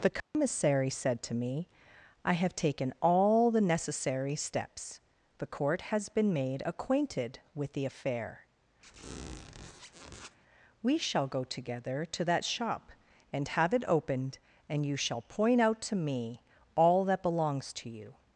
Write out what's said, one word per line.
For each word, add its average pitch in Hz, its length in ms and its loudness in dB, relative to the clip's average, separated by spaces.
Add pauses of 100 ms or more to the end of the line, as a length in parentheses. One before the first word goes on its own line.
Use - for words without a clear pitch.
The - 80 4
commissary 143 800 0
said 127 340 -2
to - 120 -6
me: 127 320 -4 (580)
"I 180 80 2
have 175 220 0
taken 135 360 0 (120)
all 208 480 6
the 220 100 4
necessary 147 720 0
steps. - 640 -8 (380)
The - 80 -6
court 151 360 -2
has 208 280 -4
been 214 240 2
made 135 320 -2
acquainted 175 760 -2 (120)
with 143 200 -4
the 139 120 -2
affair. 120 600 -4 (2250)
We 277 160 2
shall 147 300 0
go 131 160 -2
together 127 640 -6
to - 180 -6
that 170 200 2
shop - 460 -4 (420)
and 139 180 -2
have 170 240 4
it 254 120 2
opened, 135 540 0 (280)
and 147 160 -2
you 143 120 -2
shall 117 260 -4
point 240 400 2
out 220 200 4
to - 140 -4
me 127 460 -2 (320)
all 175 300 6
that 190 180 2
belongs 156 520 0
to - 160 -10
you." 110 260 -14 (200)